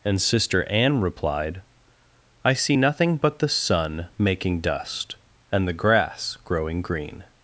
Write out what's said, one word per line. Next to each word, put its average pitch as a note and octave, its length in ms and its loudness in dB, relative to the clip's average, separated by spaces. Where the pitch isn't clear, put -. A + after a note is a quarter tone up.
And G2 180 2
sister F#2+ 420 2
Anne B2 360 2
replied, D#2+ 640 -2
"I C3 100 4
see C#3 220 0
nothing D3 440 2
but D3+ 220 0
the D3+ 100 0
sun E2 580 -2
making F#2+ 440 0
dust, - 540 -4
and F#2+ 160 2
the F2 60 -2
grass G#2 640 0
growing E2 440 -2
green." - 440 -6